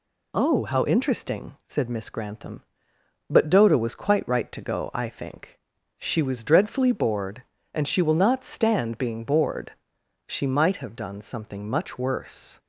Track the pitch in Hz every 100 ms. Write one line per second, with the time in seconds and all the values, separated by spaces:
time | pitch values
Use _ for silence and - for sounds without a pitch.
0 | _ _ _ - 277 254 101 131 123 196
1 | 277 214 - 110 - - _ - 120 117
2 | - - 104 104 110 107 _ _ _ _
3 | _ _ _ 147 151 185 208 139 113 -
4 | - 208 - 123 - - - 98 78 -
5 | 117 - 85 - - _ _ _ _ _
6 | - - 135 123 113 165 208 - 254 220
7 | 120 104 98 107 _ _ _ - 143 -
8 | 156 156 208 254 - - 226 202 113 113
9 | 123 113 113 151 147 - 60 - _ _
10 | _ _ _ - 139 131 165 190 113 117
11 | 98 98 - 117 107 101 104 131 - -
12 | 127 127 - - - -